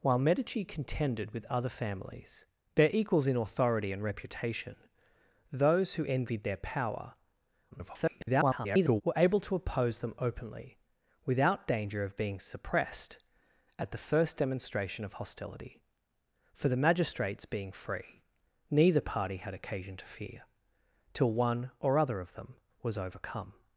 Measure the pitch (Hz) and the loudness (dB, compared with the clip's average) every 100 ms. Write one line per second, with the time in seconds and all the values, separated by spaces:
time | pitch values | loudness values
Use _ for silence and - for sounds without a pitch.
0 | 139 127 139 202 240 226 185 - 131 - | 4 4 4 4 0 -4 -4 -6 -4 0
1 | 147 110 104 113 - 123 123 - 110 95 | 0 0 -4 -8 -2 -2 -2 -4 -4 -4
2 | - - - - - _ _ - 151 220 | -8 -12 -14 -16 -16 _ _ 6 6 6
3 | 214 170 135 123 107 - 123 113 101 95 | 4 4 4 2 0 2 2 2 0 -2
4 | 104 101 - - 120 113 - - _ _ | -4 -4 -10 -6 -4 -4 -8 -16 _ _
5 | _ _ _ _ _ 127 143 175 190 - | _ _ _ _ _ 2 4 4 2 -2
6 | 139 131 120 113 104 98 - 143 117 - | 0 0 0 -2 -2 -4 -4 -2 -2 -4
7 | - - _ _ _ _ _ - 92 - | -10 -16 _ _ _ _ _ -14 -14 -2
8 | 160 - - 131 147 - 104 135 160 110 | -4 -2 2 4 4 2 2 4 4 4
9 | 175 156 175 202 - 185 - - 123 110 | 2 4 4 4 0 -2 0 0 0 0
10 | 117 - 123 - 110 113 123 _ _ _ | -8 -2 -4 -4 -10 -12 -16 _ _ _
11 | _ _ - 123 151 196 - 117 104 104 | _ _ 0 4 4 2 0 0 0 -2
12 | 98 - 104 95 - - - 170 - - | -4 -2 -4 -4 -8 -12 0 0 0 -6
13 | - - _ _ _ _ _ - - - | -12 -16 _ _ _ _ _ -10 -8 -6
14 | - 151 160 - 135 131 - 107 98 - | 0 2 2 0 -2 0 -4 -4 -4 -6
15 | 101 - 101 - 95 - - - _ _ | -8 -8 -8 -8 -10 -10 -14 -16 _ _
16 | _ _ _ _ _ - 143 127 147 175 | _ _ _ _ _ -2 0 4 4 4
17 | 165 - 101 104 - 107 95 - - 95 | 0 0 -4 -4 -6 -6 -6 -10 -6 -6
18 | - - _ _ _ _ _ 147 175 156 | -8 -20 _ _ _ _ _ 6 6 6
19 | - 113 95 92 - 95 - 98 95 92 | 0 -4 -4 -4 -8 -10 -8 -8 -8 -14
20 | - - 104 - - _ _ _ _ _ | -14 -12 -12 -12 -20 _ _ _ _ _
21 | _ - 123 110 120 120 127 _ 139 143 | _ 0 2 4 2 0 -4 _ 2 2
22 | 143 101 87 - - - _ _ 117 104 | 2 -2 -6 -12 -16 -20 _ _ -4 -2
23 | 92 - - 110 98 - _ | -6 -8 -8 -8 -10 -16 _